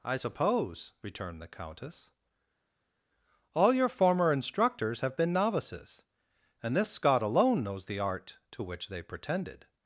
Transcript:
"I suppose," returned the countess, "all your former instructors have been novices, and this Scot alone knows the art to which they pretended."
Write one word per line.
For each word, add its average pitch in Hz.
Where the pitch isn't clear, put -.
"I 127
suppose," 143
returned 90
the 82
countess, -
"all 208
your 254
former 180
instructors 131
have -
been 170
novices, 185
and 117
this 208
Scot 135
alone 160
knows 98
the 101
art 95
to 113
which 87
they 90
pretended." 87